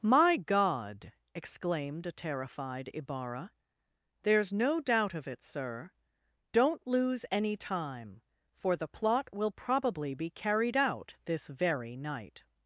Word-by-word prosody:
"My 315 +10 +8
God!" 170 - +1 0.2
exclaimed 165 -1 -4
a - - -3
terrified 135 -4 -6
Ibarra. 135 +2 -7 0.7
"There's 210 -2 +5
no 265 +10 +3
doubt 225 - +3
of 160 -4 -7
it, 130 -2 -8
sir. 130 +3 -7 0.6
Don't 270 +8 +5
lose 255 -1 +1
any 210 +2 +1
time, 130 - -6 0.3
for 185 -2 +1
the 160 - -5
plot 230 - +1
will 210 +1 0
probably 245 - 0
be 160 +5 -4
carried 220 +7 +1
out 275 -1 +1
this 165 -2 -3
very 140 -5 -1
night." 135 -7 -8
175 Hz, 130 wpm, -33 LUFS, 135-220 Hz, 0.7 s, My